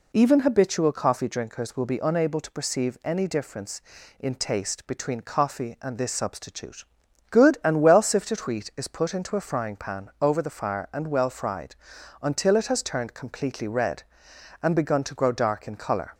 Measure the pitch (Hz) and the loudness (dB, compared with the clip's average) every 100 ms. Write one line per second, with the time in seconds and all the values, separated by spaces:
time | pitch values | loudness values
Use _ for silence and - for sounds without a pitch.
0 | _ 214 240 285 269 214 185 - 160 - | _ 4 6 6 6 4 2 4 0 2
1 | 135 123 123 123 113 - 117 - 123 127 | 0 2 -2 -4 -6 -6 -6 -4 -4 -2
2 | 156 165 160 156 - - - - 127 120 | 0 0 0 -2 -6 -8 -6 -2 -2 -4
3 | 143 175 190 151 - 107 98 - _ - | -6 -2 -2 -2 -4 -12 -10 -14 _ -20
4 | - _ 131 127 - 107 92 - - 127 | -20 _ -6 -6 -4 -2 -4 -8 -8 -8
5 | - 120 - - 143 - 117 - 135 120 | -6 -8 -4 0 0 -2 -10 -8 -10 -4
6 | 127 - 110 - - - - - - _ | -4 -2 -6 -6 -16 -14 -14 -18 -20 _
7 | _ _ _ 220 285 - 160 156 160 185 | _ _ _ 8 8 6 0 6 8 8
8 | 214 202 - 220 - 110 - - - - | 6 -2 -2 -6 -4 -6 -6 -10 -12 -4
9 | 165 185 185 202 - 131 110 101 - 98 | -4 -4 -4 -6 -4 -4 -4 -8 -8 -8
10 | 98 _ 147 151 151 - 107 101 90 143 | -10 _ 2 2 -4 -6 -4 -4 -4 -8
11 | 156 143 127 - 117 95 67 - - - | -2 0 0 -2 -4 -4 -10 -18 -20 -20
12 | - - 143 143 190 208 - 254 - 135 | -20 -6 -4 2 4 2 2 -4 -2 -6
13 | 117 - 123 - 139 - 110 120 110 69 | -6 -10 -14 -6 -6 -4 -4 0 0 -2
14 | - _ - - - - 165 165 151 143 | -12 _ -20 -20 -20 -4 0 0 2 0
15 | 135 - 131 120 113 104 - 107 - 107 | -2 0 0 2 0 -2 -8 -12 -2 -2
16 | - | -2